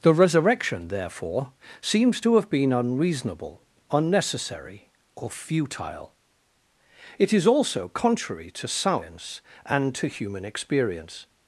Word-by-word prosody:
The 165 - +8
Resurrection, 175 - +4
therefore, 125 +8 -6 0.3
seems 235 +2 +3
to 230 -1 +4
have 205 -2 +2
been 140 -5 +2
unreasonable, 125 - -2 0.3
unnecessary, 165 +6 -1 0.3
or - - -8
futile. 155 -3 -6 1.0
It 195 +2 +3
is 200 -3 +4
also 250 +3 +3
contrary 220 - -1
to - - -9
science - - -2 0.2
and 135 -2 0
to 155 - -2
human 100 -7 -8
experience. 105 - -4
150 Hz, 110 wpm, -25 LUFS, 120-200 Hz, 1.0 s, The